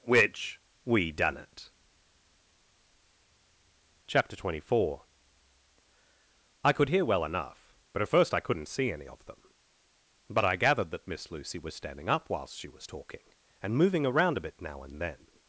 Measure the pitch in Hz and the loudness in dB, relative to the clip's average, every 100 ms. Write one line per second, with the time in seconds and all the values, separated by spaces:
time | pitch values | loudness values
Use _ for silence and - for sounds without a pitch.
0 | 120 120 104 - - - _ _ 123 113 | 6 6 6 2 -10 -12 _ _ 2 2
1 | 82 78 80 71 - - - _ _ _ | 2 0 0 0 -14 -20 -20 _ _ _
2 | _ _ _ _ _ _ _ _ _ _ | _ _ _ _ _ _ _ _ _ _
3 | _ _ _ _ _ _ _ _ _ _ | _ _ _ _ _ _ _ _ _ _
4 | - 139 - 101 98 78 - 120 87 69 | 0 0 0 -6 -4 -4 0 2 2 -2
5 | _ _ _ _ _ _ _ _ _ _ | _ _ _ _ _ _ _ _ _ _
6 | _ _ _ _ _ _ 143 143 143 185 | _ _ _ _ _ _ 0 2 2 2
7 | 147 95 78 87 67 - _ _ _ 98 | 2 2 2 -2 -6 -14 _ _ _ -4
8 | 107 165 170 87 - 90 76 - 127 78 | 2 4 4 0 -2 -4 -4 -4 -2 -4
9 | 67 - - - _ _ _ _ _ _ | -10 -18 -18 -20 _ _ _ _ _ _
10 | _ _ _ 101 98 92 120 135 87 85 | _ _ _ 0 2 2 2 2 -2 -6
11 | - 80 - 78 71 90 78 - 78 71 | -8 -10 -8 -12 -10 -10 -10 -10 -12 -8
12 | 85 156 - 82 67 - 73 - - 73 | -4 -4 -2 -8 -8 -14 -16 -16 -14 -14
13 | - - _ _ _ _ 98 117 190 180 | -14 -18 _ _ _ _ -2 2 2 2
14 | 135 135 180 117 80 - 82 69 67 73 | 2 2 2 0 -6 -10 -12 -10 -14 -6
15 | 85 73 - _ | -6 -8 -20 _